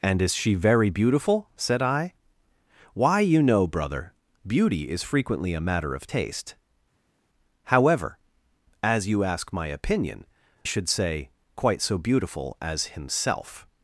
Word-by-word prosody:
"And 95 Hz, -1 st, +2 dB
is 90 Hz, -1 st, +3 dB
she 105 Hz, -3 st, +1 dB
very 110 Hz, +3 st, +5 dB
beautiful?" 145 Hz, -, +2 dB
said 120 Hz, +1 st, 0 dB
I. 145 Hz, +8 st, 0 dB, 0.8 s
"Why, 185 Hz, +4 st, +4 dB
you 165 Hz, -7 st, +5 dB
know, 110 Hz, -9 st, +5 dB
brother, 75 Hz, -5 st, -5 dB, 0.3 s
beauty 75 Hz, -, +1 dB
is 85 Hz, +1 st, -3 dB
frequently 120 Hz, -10 st, -1 dB
a 80 Hz, -, -4 dB
matter 85 Hz, -5 st, -2 dB
of 65 Hz, -, -10 dB
taste; -, -, -5 dB, 1.1 s
however, 140 Hz, +6 st, +4 dB, 0.6 s
as 110 Hz, -2 st, +2 dB
you 105 Hz, -2 st, +1 dB
ask 90 Hz, -2 st, -4 dB
my 80 Hz, -2 st, -4 dB
opinion, 70 Hz, -1 st, -3 dB, 0.4 s
should -, -, -3 dB
say 75 Hz, -6 st, 0 dB, 0.3 s
quite -, -, +1 dB
so -, -, +1 dB
beautiful 130 Hz, +2 st, -2 dB
as 80 Hz, -2 st, -3 dB
himself." 70 Hz, -3 st, -3 dB
100 Hz, 135 wpm, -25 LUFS, 85-130 Hz, 1.1 s, very